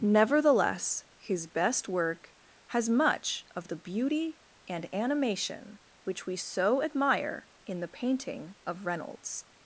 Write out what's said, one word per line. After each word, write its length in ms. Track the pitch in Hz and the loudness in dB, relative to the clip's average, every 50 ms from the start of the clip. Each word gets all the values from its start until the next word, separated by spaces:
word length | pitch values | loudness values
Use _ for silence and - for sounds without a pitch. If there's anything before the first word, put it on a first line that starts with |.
| 226 | 4
Nevertheless, 1000 | 208 208 214 214 220 277 302 302 302 269 208 170 - 180 180 - - - - - - - | 6 6 6 6 6 4 4 6 6 6 6 4 2 0 -2 -4 -4 -4 -6 -8 -14 -20
his 300 | - - - 196 170 165 | -18 -4 -4 -4 -4 -4
best 420 | 165 - 160 175 - - - - | -4 -2 0 2 2 2 0 -2
work 460 | - 185 180 165 165 165 - - - - - - - - - - | -2 0 0 0 0 -2 -6 -12 -20 -20 -20 -20 -20 -20 -20 -14
has 220 | - - 240 220 226 | -2 -2 0 2 4
much 560 | 233 247 311 262 - - - - - - - - - | 4 4 4 4 2 0 -4 -6 -6 -6 -10 -10 -10
of 120 | 185 175 | -10 -8
the 80 | - 170 | -6 -10
beauty 680 | 156 - 175 180 214 254 277 302 311 320 320 311 - - _ _ _ _ | -8 -8 -4 -2 -2 0 0 0 0 -2 -4 -6 -10 -20 _ _ _ _
and 240 | - 180 170 170 - | -8 -6 -6 -6 -4
animation 840 | - 196 226 254 294 294 277 240 196 180 - - - - - - 208 - _ - - - _ | -4 -2 0 0 0 0 0 0 0 -2 -2 -4 -6 -8 -12 -18 -20 -20 _ -20 -20 -10 _
which 200 | 190 185 - - | -6 -6 -6 -6
we 100 | 185 180 | -6 -6
so 460 | 180 - - - 196 185 202 247 269 | -6 -6 -4 -2 2 4 4 4 2
admire 680 | 294 311 - 277 277 277 226 175 - - - - - - - - - | 0 0 0 0 2 2 2 2 0 -4 -6 -8 -12 -16 -20 -18 -10
in 140 | - 185 175 | -8 -6 -6
the 60 | 170 | -6
painting 680 | - - - 247 247 262 254 - - 190 - 151 170 196 _ - | -8 -6 -4 -2 0 0 0 -2 -6 -8 -8 -10 -14 -16 _ -8
of 220 | 170 170 180 202 | -8 -8 -6 -4
Reynolds. 580 | 175 175 160 - - - - - - - - - - - - - | -4 -4 -4 -6 -10 -12 -12 -12 -10 -10 -10 -14 -16 -20 -20 -20